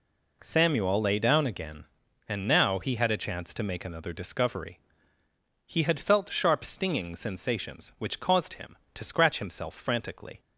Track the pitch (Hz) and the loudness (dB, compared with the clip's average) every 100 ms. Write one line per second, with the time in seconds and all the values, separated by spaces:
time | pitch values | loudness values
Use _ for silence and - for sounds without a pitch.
0 | _ _ _ _ - 160 165 131 95 101 | _ _ _ _ 0 4 4 4 4 4
1 | 104 104 113 151 143 90 78 76 - _ | 4 4 4 4 2 -4 -8 -10 -16 _
2 | _ _ - 104 98 165 120 95 139 113 | _ _ -6 -4 2 4 4 2 0 0
3 | 117 107 - 87 87 - 104 90 95 82 | 0 0 -2 -6 -6 -4 -4 -4 -6 -8
4 | 80 85 90 - 123 92 80 - _ _ | -8 -8 -8 -2 -2 -2 -10 -14 _ _
5 | _ _ _ _ _ _ _ - 151 156 | _ _ _ _ _ _ _ 0 2 0
6 | - 208 - - 175 151 - - 190 139 | 4 2 4 0 2 2 -2 -4 -2 -2
7 | 85 85 110 95 - 113 - - - _ | -4 -6 -6 -4 -2 -2 -4 -12 -16 _
8 | 107 - - 185 - - - - _ - | -6 -4 2 2 2 -12 -14 -18 _ -8
9 | - - 160 - 95 - 80 - - 120 | -4 4 4 4 -6 -6 -8 -6 -2 -2
10 | - - - - _ | -2 -12 -14 -16 _